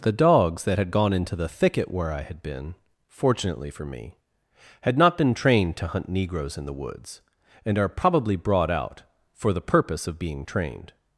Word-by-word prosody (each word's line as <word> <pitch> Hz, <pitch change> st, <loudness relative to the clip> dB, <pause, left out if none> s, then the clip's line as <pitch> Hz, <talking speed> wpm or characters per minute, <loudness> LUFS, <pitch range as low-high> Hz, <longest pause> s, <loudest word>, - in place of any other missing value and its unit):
The 110 Hz, -, +2 dB
dogs 110 Hz, -, +5 dB
that -, -, 0 dB
had 100 Hz, -3 st, 0 dB
gone 105 Hz, +1 st, +3 dB
into 90 Hz, -1 st, -2 dB
the 85 Hz, -1 st, -4 dB
thicket 185 Hz, -, 0 dB
where 90 Hz, -3 st, -3 dB
I 70 Hz, -3 st, -5 dB
had 80 Hz, +1 st, -13 dB
been, 75 Hz, +2 st, -9 dB, 0.3 s
fortunately 70 Hz, 0 st, -1 dB
for 75 Hz, +1 st, -11 dB
me 65 Hz, -4 st, -12 dB, 0.7 s
had 125 Hz, +1 st, +1 dB
not 175 Hz, +1 st, +7 dB
been 135 Hz, -7 st, +3 dB
trained 110 Hz, -12 st, +3 dB
to -, -, -5 dB
hunt -, -, -5 dB
negroes 90 Hz, -6 st, -4 dB
in 70 Hz, -, -9 dB
the 70 Hz, -, -8 dB
woods, 70 Hz, 0 st, -11 dB, 0.4 s
and 105 Hz, -2 st, 0 dB
are 100 Hz, -2 st, +2 dB
probably 155 Hz, -, +2 dB
brought 90 Hz, -2 st, +1 dB
out -, -, -4 dB, 0.3 s
for -, -, 0 dB
the -, -, -4 dB
purpose -, -, +1 dB
of 85 Hz, -2 st, -7 dB
being 75 Hz, -6 st, -7 dB
trained. -, -, -6 dB
90 Hz, 195 wpm, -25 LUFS, 80-110 Hz, 0.7 s, not